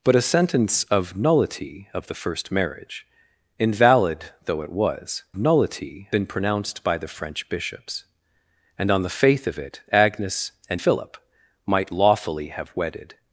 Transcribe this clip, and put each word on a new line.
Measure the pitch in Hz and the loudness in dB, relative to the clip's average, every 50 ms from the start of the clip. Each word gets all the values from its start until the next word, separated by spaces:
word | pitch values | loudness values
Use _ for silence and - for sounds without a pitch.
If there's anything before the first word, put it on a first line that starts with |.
| _ | _
But | 131 127 | 6 4
a | 123 | 4
sentence | 120 - - 170 180 175 - 131 113 101 - - - | 4 4 2 2 2 2 2 2 2 2 0 -2 0
of | _ 104 98 90 87 90 | _ 0 0 0 -2 -6
nullity | 95 117 156 165 147 104 - - - 76 69 76 98 98 _ - | -2 0 2 4 4 2 0 -4 -12 -12 -14 -14 -18 -20 _ -10
of | 90 - | -10 -8
the | - 80 | -8 -14
first | - - 90 82 - - - | -8 -8 -6 -6 -6 -8 -2
marriage, | 95 98 92 78 65 - - - - - - _ _ _ _ _ _ _ _ _ _ _ | -2 -2 -2 -2 -4 -12 -16 -18 -18 -18 -18 _ _ _ _ _ _ _ _ _ _ _
invalid | 110 113 104 - 120 120 131 123 98 85 80 78 - - - _ _ | -2 0 4 6 6 8 8 6 4 2 -2 -4 -10 -20 -20 _ _
though | - 85 78 | -6 -4 -4
it | 78 87 | -6 -6
was, | 85 95 104 87 69 - 82 - - - _ _ - | -4 -2 -2 -2 -2 -6 -12 -14 -14 -14 _ _ -8
nullity | 92 110 156 170 147 107 82 - - - - - - 98 _ | -2 2 2 4 4 2 0 -2 -10 -12 -12 -12 -16 -8 _
been | - 104 98 | -2 -2 -2
pronounced | - - 98 98 104 104 104 101 - - - _ | -2 -4 -4 -2 0 -2 -2 -4 -6 -12 -4 _
by | 98 85 | -2 -2
the | 82 80 | -2 -4
French | 80 - - - 78 78 - - | -10 -10 -10 -12 -10 -10 -12 -8
bishops, | _ - 85 - - - - _ - - - - _ _ _ _ _ _ _ _ _ _ _ _ _ _ | _ -8 -6 -6 -10 -12 -14 _ -14 -14 -14 -14 _ _ _ _ _ _ _ _ _ _ _ _ _ _
and | - 101 98 | -4 0 2
on | 98 95 | 2 2
the | 92 90 | 0 -2
faith | - - - 135 139 135 - | 0 4 4 4 4 2 -2
of | - - | -6 -8
it | 80 69 69 - - _ _ | -6 -12 -12 -14 -20 _ _
Agnes, | - 104 107 107 101 - 104 92 - - - - _ _ _ | 4 4 4 4 2 -4 -6 -6 -6 -8 -8 -10 _ _ _
and | _ - | _ -6
Philip, | 90 - 135 123 65 - - - - _ _ _ _ _ _ _ _ _ | 0 2 2 2 2 -2 -12 -18 -20 _ _ _ _ _ _ _ _ _
might | - 98 95 95 - | 0 0 0 0 -2
lawfully | 85 90 98 104 107 - - 90 78 76 76 | 0 4 6 6 4 4 0 -6 -6 -6 -6
have | 78 - - 76 - _ | -8 -10 -12 -12 -8 _
wedded. | 90 85 80 78 76 76 82 - _ _ _ | -4 -4 -4 -6 -12 -18 -18 -20 _ _ _